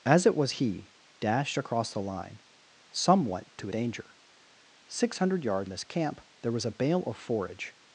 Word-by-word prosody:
As 160 Hz, +7 st, +8 dB
it -, -, +8 dB
was 140 Hz, -5 st, +3 dB
he 115 Hz, -6 st, -1 dB, 0.3 s
dashed 135 Hz, +8 st, +1 dB
across 115 Hz, -4 st, -1 dB
the 105 Hz, -, -3 dB
line, 95 Hz, -2 st, -7 dB, 0.5 s
somewhat -, -, +3 dB
to -, -, -8 dB
danger. 115 Hz, -1 st, -4 dB, 0.7 s
Six 240 Hz, 0 st, 0 dB
hundred 185 Hz, -1 st, +2 dB
yards 95 Hz, -2 st, -1 dB
this 95 Hz, -1 st, -6 dB
camp 160 Hz, -5 st, -2 dB, 0.2 s
there 115 Hz, -, 0 dB
was 120 Hz, 0 st, -1 dB
a -, -, 0 dB
bale 140 Hz, -, +2 dB
of 125 Hz, -, -5 dB
forage. 90 Hz, -, -4 dB
120 Hz, 165 wpm, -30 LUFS, 105-150 Hz, 0.7 s, As